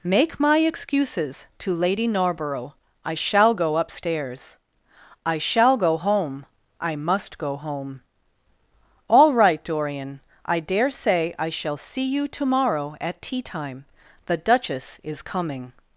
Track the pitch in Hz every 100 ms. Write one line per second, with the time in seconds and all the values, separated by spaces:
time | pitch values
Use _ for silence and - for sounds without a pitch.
0 | 175 196 320 - 294 311 320 320 - 277
1 | 277 - 147 135 - _ - 170 180 196
2 | 233 202 180 160 147 135 131 _ _ _
3 | 156 160 - 202 220 208 165 156 165 -
4 | 170 160 135 127 - - _ _ _ _
5 | - - 165 160 - 233 240 262 175 160
6 | 180 208 156 135 143 _ _ _ 165 147
7 | 156 196 - - 147 139 151 143 139 135
8 | _ _ _ _ _ _ _ _ _ _
9 | _ 233 302 240 202 156 - 156 147 143
10 | 135 139 _ _ - 170 156 190 269 -
11 | 240 180 165 - 160 - 160 147 - -
12 | 262 285 285 - 269 262 262 151 143 -
13 | 156 - - 254 - 170 143 131 139 _
14 | - _ - 170 220 254 - 131 - -
15 | 151 151 - 185 170 135 123 _ _